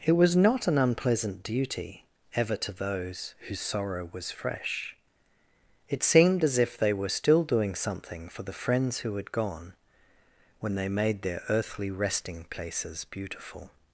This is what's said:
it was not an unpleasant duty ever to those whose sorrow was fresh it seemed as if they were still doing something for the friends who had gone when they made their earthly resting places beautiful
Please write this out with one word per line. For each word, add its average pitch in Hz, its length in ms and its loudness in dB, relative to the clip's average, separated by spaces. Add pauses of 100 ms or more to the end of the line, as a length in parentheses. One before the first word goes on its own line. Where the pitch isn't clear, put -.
it 165 100 4
was 175 220 6
not 208 320 4
an 151 120 4
unpleasant 113 640 2
duty 107 600 -4 (300)
ever 113 220 0
to - 140 -4
those 92 640 -6 (120)
whose 98 140 -6
sorrow 95 500 -4
was 92 200 -10
fresh - 680 -8 (920)
it 139 120 -2
seemed 175 420 6
as 135 140 2
if 120 180 2
they 107 160 2
were 98 180 -2
still 160 340 4
doing 107 320 0
something 85 540 -6
for - 140 -12
the 95 120 -8
friends 127 460 0
who 104 180 -4
had 98 140 -8
gone 90 420 -4 (840)
when 104 160 -2
they 95 120 0
made 104 340 0
their 90 280 -4
earthly 107 400 0
resting 92 560 -4
places 82 640 -8
beautiful - 640 -12 (220)